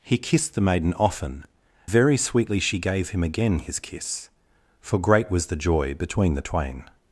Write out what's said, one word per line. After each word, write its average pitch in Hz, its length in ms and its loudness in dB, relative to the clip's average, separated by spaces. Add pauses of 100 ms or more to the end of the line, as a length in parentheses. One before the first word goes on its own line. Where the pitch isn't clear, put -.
He - 160 0
kissed - 380 0
the - 60 0
maiden 90 340 2
often, 73 500 -2 (400)
very 127 320 4
sweetly 107 420 0
she 95 200 -2
gave 95 300 -2
him 90 140 -2
again 87 360 0
his - 200 -8
kiss, - 500 -12 (520)
for - 160 -2
great 107 320 4
was 87 180 0
the 85 80 -4
joy 76 380 0
between 87 400 0
the 69 80 -2
twain. 67 420 -4 (280)